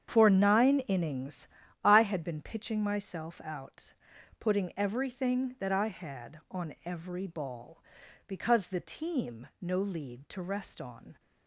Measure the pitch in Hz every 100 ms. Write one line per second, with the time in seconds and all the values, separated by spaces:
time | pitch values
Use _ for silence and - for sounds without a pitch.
0 | - 226 214 190 202 214 262 277 - 190
1 | 160 135 135 - - - - _ 202 208
2 | 208 185 165 151 - 214 - 214 208 202
3 | - 165 160 - 165 151 135 - - _
4 | _ - - _ 226 202 185 - 202 226
5 | 269 - 247 254 262 254 190 190 214 180
6 | 165 131 123 151 _ 185 165 - 175 170
7 | 175 180 190 160 139 123 120 - _ -
8 | - - _ 185 - 233 - 180 - -
9 | 330 320 139 113 117 _ 175 185 202 170
10 | 139 120 139 - 175 202 - - 127 117
11 | - 156 _ _